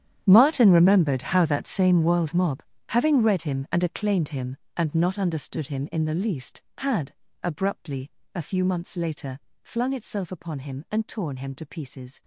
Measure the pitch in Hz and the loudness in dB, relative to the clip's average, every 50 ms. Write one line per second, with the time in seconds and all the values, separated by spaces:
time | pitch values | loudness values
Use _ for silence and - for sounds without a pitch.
0 | _ _ _ _ _ - 185 220 262 302 - - 240 202 180 170 170 185 202 190 | _ _ _ _ _ 8 8 8 8 6 4 4 6 6 8 6 6 6 6 4
1 | 160 143 135 127 - - - 185 170 151 151 - - - - - 185 185 180 170 | 4 2 0 -2 -4 0 2 2 2 2 0 -2 0 -2 0 2 4 4 4 4
2 | 156 165 175 175 165 147 - 175 185 165 139 - _ _ - - _ - - 233 | 2 2 2 0 0 0 0 0 0 0 -2 -6 _ _ -20 -20 _ -2 -2 0
3 | 254 311 302 262 220 220 202 170 - 147 135 135 135 - - 180 175 175 _ - | 2 4 2 4 4 2 2 0 -2 -2 -4 -4 -4 -2 -2 -2 -2 -2 _ -4
4 | - 208 202 185 156 - 143 131 127 127 131 _ _ _ _ - 165 151 147 160 | -2 0 0 0 0 -2 -2 -4 -4 -6 -8 _ _ _ _ -4 -2 0 0 0
5 | 170 180 190 202 196 180 160 151 - - - 160 147 - 143 131 139 - - 160 | 0 0 0 0 -2 -2 -2 -2 -4 -4 -4 -6 -4 -4 -4 -4 -4 -4 -2 -2
6 | 156 156 156 175 202 233 170 131 - - - - _ _ _ - 262 277 254 175 | -2 -2 -2 -2 -2 -2 -4 -4 -6 -8 -10 -12 _ _ _ -6 -4 -2 -2 -2
7 | 139 - _ _ _ _ _ _ - 180 151 - 190 196 - _ _ - 139 131 | -4 -6 _ _ _ _ _ _ -6 -6 -4 -2 -2 -2 -2 _ _ -6 -6 -6
8 | 131 - _ _ - _ _ 180 - - - 185 185 185 185 175 170 - - 180 | -6 -8 _ _ -20 _ _ -8 -6 -2 -2 0 0 0 0 -2 -4 -6 -4 -4
9 | 170 165 151 - - 135 131 139 _ _ _ _ _ - - 233 247 262 269 247 | -4 -4 -4 -4 -6 -8 -8 -8 _ _ _ _ _ -8 -4 -4 -2 -2 -2 -4
10 | - - - 208 185 - 180 - - 170 156 139 131 143 131 135 - _ 214 220 | -6 -6 -4 -4 -4 -4 -8 -8 -6 -6 -6 -6 -6 -6 -8 -8 -6 _ -4 -4
11 | 214 - - 220 180 147 135 127 131 135 131 - 156 _ - 165 143 - - 131 | -4 -4 -6 -4 -4 -4 -4 -6 -6 -8 -8 -8 -12 _ -8 -10 -10 -8 -10 -12
12 | 127 123 - - _ | -12 -12 -14 -16 _